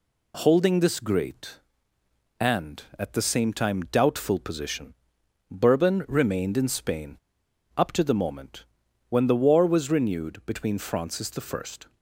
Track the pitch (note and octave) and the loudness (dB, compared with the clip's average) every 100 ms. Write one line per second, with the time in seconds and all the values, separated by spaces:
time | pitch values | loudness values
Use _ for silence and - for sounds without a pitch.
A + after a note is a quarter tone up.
0 | _ _ _ - D#3 E3+ F#3 F3+ E3+ - | _ _ _ 0 4 4 4 2 0 -2
1 | A2 F#2+ C2+ - - - _ _ _ _ | -2 -2 -2 -10 -20 -20 _ _ _ _
2 | _ _ _ _ A#2+ A2 D#2 D2+ - - | _ _ _ _ 0 0 -4 -16 -20 -10
3 | G2+ A2+ - B2+ A2+ - A2 G2 E2+ A#2 | -6 -4 -2 -2 -2 -2 -2 -2 -2 2
4 | C#3 - - F#2+ - D#2 D2 - D2+ _ | 2 0 -4 -4 -4 -10 -8 -10 -12 _
5 | _ _ _ _ _ F#2+ A#2+ C3+ F3+ F#3+ | _ _ _ _ _ 2 4 6 2 0
6 | - C#3 A#2+ F#2 F#2+ A2 C3 - - D#2+ | -2 0 0 0 -2 -2 -2 -4 -6 -6
7 | D2 - _ _ _ _ _ - F3 - | -10 -18 _ _ _ _ _ -2 0 0
8 | D3 G#2+ E2+ C#2 C2+ - _ _ _ _ | 0 0 0 -6 -16 -20 _ _ _ _
9 | _ B2 B2+ B2 C3+ D#3 F3+ E3+ C3+ D#3 | _ 0 4 4 6 6 6 2 2 0
10 | A#2 F2 D#2+ - - - A2 G2+ - F#2+ | 2 0 -4 -8 -8 -4 -2 -4 -4 -4
11 | E2 - A2 - - - - - - _ | -4 -8 -8 -10 -8 -10 -10 -16 -20 _